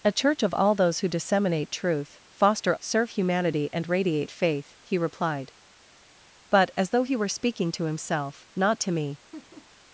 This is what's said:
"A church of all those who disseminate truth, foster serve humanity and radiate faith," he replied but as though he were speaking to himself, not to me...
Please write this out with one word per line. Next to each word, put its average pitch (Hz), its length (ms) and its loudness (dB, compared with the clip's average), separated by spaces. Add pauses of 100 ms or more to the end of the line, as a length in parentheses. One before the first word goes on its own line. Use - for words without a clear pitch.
"A 208 80 4
church 294 300 2
of 185 140 0
all 202 180 4
those 180 280 2
who 196 60 0
disseminate 170 600 0
truth, 151 520 -4 (100)
foster 202 480 2
serve 226 320 -2
humanity 180 600 0
and 170 160 -4
radiate 170 440 0
faith," 151 500 -2
he - 160 -2
replied 160 560 -4 (960)
but 190 280 6
as 190 140 0
though 247 120 2
he 254 140 0
were 208 100 0
speaking 190 460 -2
to 170 120 -4
himself, 156 720 -6
not 202 240 2
to 180 140 -2
me... 147 280 -4 (720)